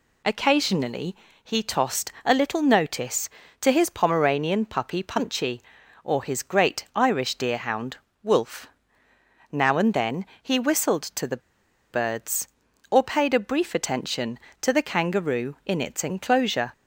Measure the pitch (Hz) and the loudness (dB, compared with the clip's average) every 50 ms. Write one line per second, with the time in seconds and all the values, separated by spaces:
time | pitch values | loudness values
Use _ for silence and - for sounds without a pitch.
0 | _ _ _ _ _ 208 214 - - 277 285 294 285 - 196 156 131 120 120 123 | _ _ _ _ _ -4 -4 0 2 2 4 4 2 2 0 0 0 -2 -4 -6
1 | 139 175 - _ - _ _ _ _ - 226 226 214 - - 151 131 135 - - | -8 -8 -10 _ -20 _ _ _ _ -4 -2 -2 -2 0 0 0 0 0 0 -6
2 | - - - - - - 254 262 285 - - 330 302 285 233 190 165 - - - | -6 -8 -14 -6 0 2 2 2 2 0 0 0 4 6 6 4 4 2 -4 -8
3 | 123 127 - - - - - - - - _ _ - 269 254 320 349 - _ - | -6 -6 -6 -6 -8 -8 -12 -20 -20 -20 _ _ 2 4 4 4 2 2 _ 2
4 | - 165 165 165 151 139 143 143 151 160 185 214 220 _ - 139 123 - - 180 | 2 2 4 4 4 4 4 2 0 0 0 0 -2 _ -2 -4 -4 -2 -6 -6
5 | 190 - - - 247 - - - - 127 120 120 _ - - - - _ - - | -6 -2 -2 -2 -2 -2 -4 -4 -4 -4 -4 -8 _ -20 -20 -20 -20 _ -20 -16
6 | _ - 156 139 - - 135 - - _ - 202 185 143 - - - _ _ 208 | _ -2 -2 -2 -2 -4 -6 -6 -6 _ 2 4 4 4 0 -4 -14 _ _ 2
7 | 247 262 220 139 127 - - _ 131 123 117 117 - 120 110 110 117 131 - - | 2 2 2 0 -2 -4 -4 _ -2 -2 -2 -4 -4 -6 -4 -4 -6 -8 -10 -14
8 | _ _ _ _ - 214 208 131 113 - - - - - _ _ _ _ _ _ | _ _ _ _ 0 2 2 2 2 0 -10 -18 -18 -20 _ _ _ _ _ _
9 | _ _ _ _ _ _ _ _ _ _ - 143 135 135 139 156 196 226 196 135 | _ _ _ _ _ _ _ _ _ _ -2 2 2 4 4 4 2 2 2 2
10 | 113 113 127 170 196 - - _ _ - 262 254 240 285 311 - - - 202 151 | -2 -2 -4 -6 -8 -10 -16 _ _ -2 -2 0 2 0 0 0 0 0 0 -2
11 | - - _ - 156 123 135 123 _ _ _ _ _ _ _ _ _ _ - 120 | -2 -8 _ -8 -6 -6 -6 -8 _ _ _ _ _ _ _ _ _ _ -4 -2
12 | 117 113 113 113 _ - - - - _ _ _ _ _ _ _ _ _ - 262 | -2 -2 -4 -6 _ -6 -6 -6 -6 _ _ _ _ _ _ _ _ _ 2 2
13 | 262 - - 302 285 277 262 247 202 - 262 302 349 - - 165 - - 131 127 | 2 4 0 0 2 4 2 0 0 0 -2 -2 -2 -2 -2 -4 -2 -2 -4 -4
14 | - - - - 123 113 120 - - - - _ - - 254 302 - - - 175 | -4 -6 -6 -4 -4 -6 -6 -10 -14 -20 -14 _ -2 2 2 2 0 0 -2 -2
15 | 170 175 180 202 175 156 127 120 120 135 147 _ _ - 196 156 135 - - - | 0 0 -2 -2 0 0 -2 -2 -4 -6 -10 _ _ -4 -2 -2 -2 -4 -6 -6
16 | - 151 185 190 - - 254 262 254 208 - 135 120 123 - _ _ | -6 -6 -6 -6 0 2 2 2 2 0 0 -2 -4 -4 -8 _ _